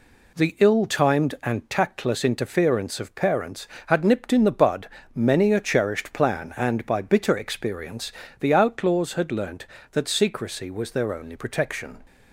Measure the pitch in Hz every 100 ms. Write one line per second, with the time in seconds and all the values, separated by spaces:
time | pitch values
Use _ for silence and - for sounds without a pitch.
0 | _ _ _ - 165 - 202 220 202 -
1 | 143 143 151 - - 113 - - 185 -
2 | 131 113 131 113 120 - 170 117 98 -
3 | 104 - 190 139 85 - - - - 160
4 | 180 240 - 247 208 139 123 92 - -
5 | - - 117 151 208 208 - 127 101 104
6 | - - 143 85 82 98 123 117 - 110
7 | 98 208 208 104 107 - 113 90 80 117
8 | - - - - 143 151 226 226 185 175
9 | 170 - 170 110 92 87 - - - 147
10 | - - 208 - 104 - 92 95 113 131
11 | 113 85 82 85 123 - - - 67 -
12 | - _ _